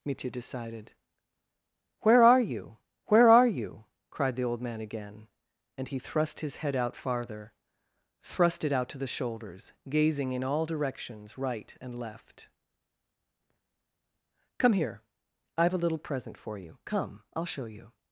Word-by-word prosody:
Mitya 135 -3 -4
decided. 115 -3 -9 1.1
"Where 235 +2 +7
are 245 +2 +9
you 150 - -6 0.3
where 230 +2 +8
are 245 +2 +10
you?" 145 - -5 0.3
cried 135 -4 -2
the 125 - -2
old 120 -1 -2
man 120 -2 -6
again; 105 0 -10 0.5
and 130 -1 -6
he 135 0 -4
thrust 155 +4 -3
his 150 -3 -5
head 145 -3 -3
out 120 -1 -1
farther, 115 -4 -6 0.7
thrust 170 -1 0
it 150 -2 0
out 125 -2 0
to - - -10
the 135 - -4
shoulders, 115 -7 -7 0.2
gazing 150 -2 +1
in 130 0 -3
all 150 +5 0
directions, 130 -9 -6
right 125 -5 -5
and 125 -1 -10
left. 115 -3 -12 2.1
"Come 245 -3 +5
here, 170 -6 -2 0.5
I've 170 +2 +3
a 180 - -2
little 165 -2 0
present 135 -5 -7
for 105 -2 -9
you. 85 -4 -15
Come, - - -4
I'll 165 +1 -4
show 135 -7 -5
you..." 110 +1 -15
130 Hz, 150 wpm, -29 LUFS, 115-155 Hz, 2.1 s, are